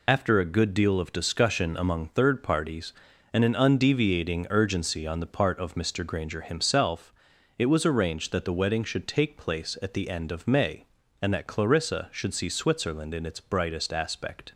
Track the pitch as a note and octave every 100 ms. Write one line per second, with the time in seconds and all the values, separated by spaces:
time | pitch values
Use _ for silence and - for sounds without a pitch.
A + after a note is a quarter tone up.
0 | - C3 - G#2 F2 G#2 A2 F#2+ G2+ F#2+
1 | E2+ F2 - - A2+ - E2+ D#2+ F2+ E2
2 | D#2+ - C3 C3+ - D#2 D2+ D#2+ - -
3 | - _ _ A2 A#2 A2 C3+ C3+ C3 C3
4 | G#2 F2 E2+ E2+ F2 G#2 G#2+ F2+ E2 E2+
5 | D#2 E2 E2 - G2 E2+ F2 - E2 -
6 | E2 E2 D#2 D#2+ - E2 - C#3 G#2 E2
7 | - _ _ _ _ - B2 D#3 E3+ B2+
8 | F2+ D#2 - F#2 F#2+ F2 G2 A2+ A2 -
9 | - - D3+ - - D#2+ - - G2 G2
10 | F2+ F2 E2 E2+ - C3+ F#2 - _ _
11 | _ _ G2+ F#2 - - G#2+ D#3 - E2
12 | E2+ - G2+ - F2+ - D#3 D#3 - D#2
13 | D#2 E2 D#2+ - _ F#2+ E2+ D#2+ - D#2+
14 | D#2+ - - - -